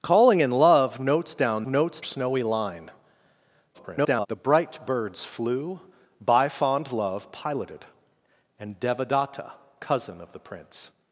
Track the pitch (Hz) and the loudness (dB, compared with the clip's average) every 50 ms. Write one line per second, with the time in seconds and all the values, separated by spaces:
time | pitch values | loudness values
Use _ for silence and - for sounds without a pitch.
0 | - - 170 202 240 254 208 175 147 127 123 127 151 170 170 143 135 123 - 127 | 2 4 6 6 8 6 6 6 4 2 4 6 6 8 8 6 6 2 -2 -4
1 | 131 135 143 165 170 - - - 139 117 110 110 110 131 135 139 156 170 - - | 0 2 2 0 0 -6 -2 0 0 0 0 -2 -2 0 0 0 0 0 -4 -10
2 | - - - 131 127 127 131 131 120 110 110 113 107 98 87 85 82 82 - _ | -12 -10 -6 -4 -4 -2 -2 -2 0 0 0 -2 -2 -4 -6 -10 -16 -20 -20 _
3 | _ _ _ _ _ _ _ _ _ _ _ _ _ _ _ - - - 87 - | _ _ _ _ _ _ _ _ _ _ _ _ _ _ _ -20 -18 -10 -4 -2
4 | 143 143 131 117 104 - 113 95 - 131 147 165 175 - - - - 131 131 123 | 0 0 0 -2 -2 -6 -8 -6 0 2 2 2 2 -2 -12 -14 -6 -4 -4 -4
5 | 110 101 90 - - - - - 117 117 123 131 147 175 185 170 - - _ _ | -4 -6 -8 -12 -16 -14 -8 -6 -4 -2 -2 -4 -4 -8 -10 -12 -16 -20 _ _
6 | _ _ _ _ 101 - 120 123 135 151 - - 151 135 135 143 - 135 127 110 | _ _ _ _ 0 2 4 4 2 0 -2 -2 0 0 0 -2 -4 -4 -4 -4
7 | 104 95 95 104 - - - - - 151 147 127 95 - 80 71 - - _ _ | -4 -4 -4 -8 -10 -14 -20 -12 -8 -6 -6 -6 -8 -8 -12 -20 -20 -20 _ _
8 | _ _ _ _ _ _ _ _ _ _ _ _ 107 104 101 90 123 123 123 120 | _ _ _ _ _ _ _ _ _ _ _ _ -14 -14 -10 -4 -2 -2 -2 -2
9 | 131 117 139 139 139 135 - - - - - - _ _ _ _ - - 147 123 | -2 -2 0 -2 -2 -2 -8 -14 -14 -16 -18 -20 _ _ _ _ -4 -2 -2 -2
10 | - - 90 85 87 - - - _ - 101 85 73 _ - - - - _ _ | -2 -8 -16 -16 -18 -18 -20 -20 _ -16 -18 -18 -16 _ -20 -20 -20 -20 _ _
11 | _ _ | _ _